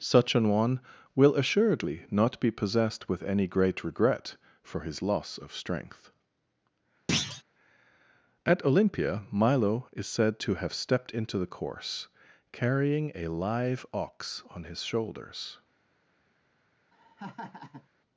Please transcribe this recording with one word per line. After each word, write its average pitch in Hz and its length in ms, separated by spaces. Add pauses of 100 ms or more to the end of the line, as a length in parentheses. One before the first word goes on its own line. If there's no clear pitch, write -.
Such - 300
an 110 160
one 113 300 (340)
will 139 220
assuredly 143 720
not 107 300
be 123 100
possessed 110 580
with 90 140
any 98 240
great 92 380
regret 98 520 (280)
for - 180
his 78 220
loss 95 340
of 71 160
strength. - 560 (2250)
At 175 200
Olympia 110 640
Milo 113 640
is - 160
said 110 320
to 101 140
have 87 180
stepped - 400
into 110 260
the 90 80
course - 640 (420)
carrying 143 640
a 85 140
live 117 640
ox - 560
on 85 160
his 80 180
shoulders. 95 760 (2500)